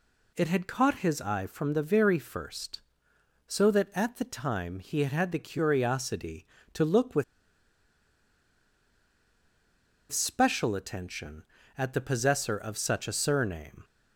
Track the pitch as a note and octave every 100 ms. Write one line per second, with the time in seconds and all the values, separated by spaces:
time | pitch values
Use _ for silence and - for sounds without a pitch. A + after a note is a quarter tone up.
0 | _ _ _ - E3 F#3 F3+ - C4+ C#4
1 | F3 D3 G2 G2+ F#2+ - C#3+ D3+ D3+ G#3+
2 | G#3 E3+ - - D#2 - - - _ _
3 | _ _ _ _ _ - G#3 G3+ F#3+ F3+
4 | A#3 - B3 - C#3 G#2 F2 F#2+ - D3+
5 | C#3+ D3 F3+ D#3+ - - D#3 C#3+ A#2+ C3
6 | - G#2 E2+ D#2+ _ - _ - D#3 G3+
7 | B3+ D3+ - _ _ _ _ _ _ _
8 | _ _ _ _ _ _ _ _ _ _
9 | _ _ _ _ _ _ _ _ _ _
10 | _ - - - C4 - C3 G2 - F#2+
11 | F2+ - D2+ D#2 - _ - - C3 B2+
12 | B2+ B2+ C3 C#3+ - G#2 A2 A2 - A2
13 | - - - C#3+ A2 D#2+ - - - _
14 | _